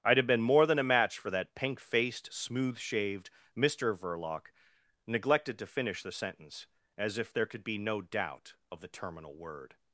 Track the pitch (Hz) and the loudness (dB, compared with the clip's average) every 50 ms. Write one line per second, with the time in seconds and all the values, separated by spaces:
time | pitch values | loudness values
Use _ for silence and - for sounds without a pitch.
0 | _ 117 127 131 127 120 123 113 113 120 139 151 156 156 156 147 131 131 127 120 | _ 6 6 6 6 6 4 4 6 6 8 6 8 6 4 2 4 4 6 4
1 | 113 101 - - - 107 95 92 92 _ _ - 131 135 131 - - - - 117 | 4 4 0 -8 -6 -2 -2 -2 -2 _ _ -4 -4 -4 -4 -6 -8 0 2 2
2 | 120 123 117 - - - - - - - 120 127 131 127 120 117 - - 120 110 | 2 0 -4 -10 -12 -12 -10 -10 -8 -4 -2 -2 -2 -2 -2 -6 -8 -4 -2 -2
3 | 104 101 98 98 87 - _ _ _ _ _ 110 131 147 - - 135 117 104 85 | -2 -2 -6 -8 -12 -16 _ _ _ _ _ 2 2 2 2 0 -2 -2 -2 -2
4 | 95 87 85 85 85 80 80 76 _ - _ _ _ _ _ _ _ _ _ _ | -4 -6 -4 -4 -4 -4 -6 -6 _ -14 _ _ _ _ _ _ _ _ _ _
5 | _ - 113 113 117 135 147 147 - - 113 - 107 - - 139 127 107 90 - | _ -4 -4 -2 2 2 2 2 2 -6 -8 -8 -10 -6 -6 -4 -4 -4 -4 -6
6 | - 92 - - 107 95 - _ 78 73 - - - _ _ _ _ _ _ - | -8 -10 -8 -6 -6 -8 -8 _ -18 -16 -16 -16 -18 _ _ _ _ _ _ -4
7 | 104 107 98 117 110 - _ 120 110 - - 110 92 117 110 101 104 110 107 104 | -4 -4 -2 -4 -6 -4 _ -2 -2 -2 -4 -10 -8 -6 -6 -4 -2 -2 -2 -4
8 | 92 - - 104 95 78 67 - _ - - _ _ _ - 80 87 90 - - | -6 -4 -4 -4 -4 -4 -6 -12 _ -20 -20 _ _ _ -14 -14 -14 -16 -12 -10
9 | - 90 82 80 78 76 71 80 85 82 78 71 65 64 - _ _ _ | -10 -10 -10 -10 -14 -16 -14 -12 -12 -12 -12 -12 -14 -16 -20 _ _ _